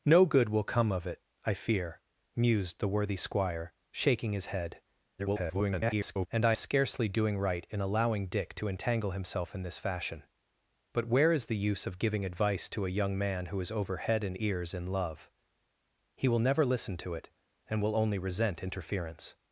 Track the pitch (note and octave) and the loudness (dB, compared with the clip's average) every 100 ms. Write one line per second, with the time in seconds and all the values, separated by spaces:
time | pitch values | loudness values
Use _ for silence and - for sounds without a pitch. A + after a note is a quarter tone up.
0 | - E3+ F3+ C#3 A2+ G#2+ G2+ A#2+ A2+ F#2 | 8 8 8 6 4 2 2 2 2 2
1 | F2+ D#2+ _ _ - G2+ - G#2 F2 - | -2 -8 _ _ -4 -2 0 0 -2 -10
2 | _ _ _ - A#2+ G#2+ F#2 - G#2 G#2 | _ _ _ 0 2 2 0 -2 -2 0
3 | G#2 G2 - G#2 F#2+ E2+ E2 _ _ - | -2 -2 0 0 0 -2 -8 _ _ 0
4 | D3 B2 A2+ G2+ - F#2+ E2+ - _ _ | 2 2 0 -2 -2 -4 -4 -8 _ _
5 | _ - G2 G2+ E2 F#2 G2+ F#2 A#2 G#2+ | _ -6 -2 0 0 0 0 0 0 0
6 | G2 G2 F#2 A#2 A#2 A2 - C#3 C3 - | -2 -4 -2 2 2 2 2 0 0 -2
7 | A2 G#2 G#2+ G2+ G2 F2+ - G2+ G2 G#2+ | -2 0 0 0 -2 -2 -4 -4 -2 0
8 | A#2 G#2+ F#2+ G#2 F2+ - G#2+ F#2 - A#2 | 0 0 -2 -2 -4 -4 -4 -2 0 0
9 | G#2 F#2 F2+ F#2+ F2 G2 F2+ - G2+ F2+ | 0 -2 -2 -2 -4 -6 -6 -4 -4 -4
10 | - D#2+ - _ _ _ _ _ _ - | -6 -10 -16 _ _ _ _ _ _ -4
11 | A#2 B2+ D#3+ D#3+ - G#2+ G#2 G2+ - F#2 | 0 2 4 2 0 0 0 0 -4 -2
12 | A2 G2+ F#2+ F2 G#2 G2 - - F#2+ F#2+ | 0 0 -4 0 0 2 -2 -2 -2 0
13 | G2 G2 G2+ F#2 F2+ G2+ F2+ G#2+ G2 F2+ | 0 0 -2 -2 -4 -2 -2 -2 -2 -4
14 | - A2 G2+ F#2 G#2+ F#2 F2 F2+ F2+ F#2+ | 0 0 0 -2 -2 -2 -2 -4 -2 -2
15 | F2 D#2+ - _ _ _ _ _ _ _ | -2 -6 -18 _ _ _ _ _ _ _
16 | _ _ C3 A#2 A#2+ C#3 C3+ B2 - F2+ | _ _ 0 2 2 2 2 2 -2 -4
17 | F2+ E2 - _ _ _ _ G#2+ G#2 G#2+ | -6 -8 -8 _ _ _ _ 0 2 2
18 | A2 G2+ F#2 F#2 A2 F2 F#2+ F#2+ - G2 | 2 0 0 0 0 0 -6 -6 -4 -4
19 | E2 D#2+ - - _ | -4 -6 -10 -10 _